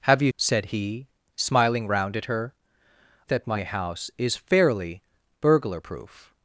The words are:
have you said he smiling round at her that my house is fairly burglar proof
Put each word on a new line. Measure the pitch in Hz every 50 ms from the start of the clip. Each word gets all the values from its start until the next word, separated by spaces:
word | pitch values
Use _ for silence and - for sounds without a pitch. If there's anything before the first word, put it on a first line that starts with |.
| -
have | - 139 131 143
you | 135 -
said | - - - 127 110 101
he | - - 107 101 101 107 120 135 _ _ _ _ _ _
smiling | - - - 135 123 117 117 120 120 113
round | 101 101 98 95 101 101
at | 110 -
her | - 117 113 113 131 _ _ _ _ _ _ _ _ _ _ _ _ _ _ _
that | - 135 120 _
my | 120 110 104 95
house | - - 101 90 87 85 - - - _
is | - 123 120 -
fairly | - _ _ 185 190 185 147 117 98 90 85 85 95 _ _ _ _ _ _ _ _
burglar | - 151 156 151 - 110 90
proof | 82 - - 87 62 57 - - - - _ _ _